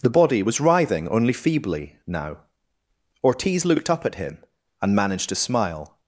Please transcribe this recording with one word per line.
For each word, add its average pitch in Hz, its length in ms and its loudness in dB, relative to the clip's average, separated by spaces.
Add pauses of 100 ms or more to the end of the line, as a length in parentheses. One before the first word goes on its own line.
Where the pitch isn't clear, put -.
The 123 80 2
body 139 320 4
was 107 220 -2
writhing 143 480 2
only 117 240 2
feebly, 101 640 -4 (100)
now. 76 300 -8 (840)
Ortiz 170 420 0
looked 170 240 0
up 165 160 -2
at - 100 -2
him, 76 240 -8 (420)
and 98 140 2
managed 98 340 0
to 120 60 -6
smile. 90 640 -4 (100)